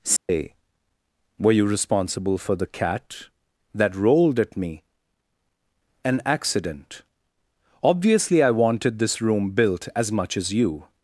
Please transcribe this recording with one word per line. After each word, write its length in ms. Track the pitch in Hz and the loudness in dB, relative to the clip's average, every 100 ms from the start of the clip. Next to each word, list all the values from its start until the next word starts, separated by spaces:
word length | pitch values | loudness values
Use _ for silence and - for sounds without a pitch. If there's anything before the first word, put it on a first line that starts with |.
Say, 520 | - - - 85 - _ _ _ _ _ _ _ _ _ | -2 -4 -2 -4 -4 _ _ _ _ _ _ _ _ _
were 140 | 104 | 2
you 160 | 110 101 | 4 2
responsible 720 | 104 - 101 92 - 95 95 | -2 -2 -2 -2 -6 -4 -4
for 160 | - | -2
the 100 | 92 | -4
cat 640 | 92 - 87 92 _ - - _ _ _ _ | -4 -4 -4 -4 _ -20 -20 _ _ _ _
that 220 | 104 104 95 | -2 -2 2
rolled 440 | 104 151 170 120 | 4 4 4 2
at 160 | 104 - | -2 -4
me?" 260 | 87 78 _ _ _ _ _ _ _ _ _ _ _ _ 131 | -8 -8 _ _ _ _ _ _ _ _ _ _ _ _ -4
"An 160 | 131 | -2
accident. 800 | 135 151 - - 85 73 73 - _ _ _ _ _ _ _ _ | -2 -2 -2 -4 -6 -10 -16 -20 _ _ _ _ _ _ _ _
Obviously, 580 | 135 180 202 220 - 170 | 0 2 2 2 4 2
I 80 | 135 | 4
wanted 480 | 113 113 117 127 110 | 4 2 2 -2 0
this 220 | 113 - | -4 0
room 300 | 113 107 98 | 0 0 0
built 400 | 98 110 90 - | 2 2 0 -6
as 160 | - 107 | -4 -2
much 280 | 104 90 104 | -4 -4 -6
as 160 | 87 | -4
you." 320 | 107 110 73 - _ | 0 -2 -4 -16 _